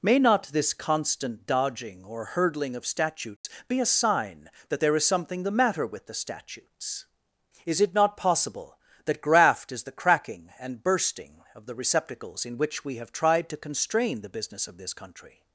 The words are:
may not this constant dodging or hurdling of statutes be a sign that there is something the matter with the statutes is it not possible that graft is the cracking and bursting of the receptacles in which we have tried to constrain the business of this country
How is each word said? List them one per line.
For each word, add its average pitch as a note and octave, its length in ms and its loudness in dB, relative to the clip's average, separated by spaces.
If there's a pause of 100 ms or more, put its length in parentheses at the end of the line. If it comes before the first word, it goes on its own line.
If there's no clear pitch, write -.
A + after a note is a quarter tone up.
may G#3+ 140 4
not B3+ 300 6
this D3 260 0
constant D3 720 -2
dodging B2 600 -2
or A2+ 200 -8
hurdling D3 520 0
of A#2+ 100 -8
statutes - 640 -6 (180)
be B3+ 140 0
a B3 40 2
sign G#2 640 0 (200)
that C#3+ 120 0
there D3+ 160 4
is D3+ 80 2
something F3+ 380 0
the G3 100 -2
matter G#3 360 2
with G2+ 180 -10
the A2 80 -14
statutes - 920 -12 (600)
is E3 160 0
it F#3+ 140 2
not G3+ 200 4
possible A2 600 -2 (280)
that - 160 -2
graft D#3 500 6
is A#2+ 120 -10
the C3 80 -12
cracking A2 680 0
and B2+ 240 -10
bursting E2 600 -2 (120)
of G#2+ 100 -20
the A#2 100 -10
receptacles A#2 680 -2
in A#2+ 140 -8
which D3+ 260 -2
we C3+ 120 -6
have A#2 180 -12
tried E3 340 2
to D3+ 100 -8
constrain D3+ 600 -2
the G2+ 100 -10
business G#2 380 -6
of F#2 80 -16
this F#2 160 -10
country - 520 -16 (100)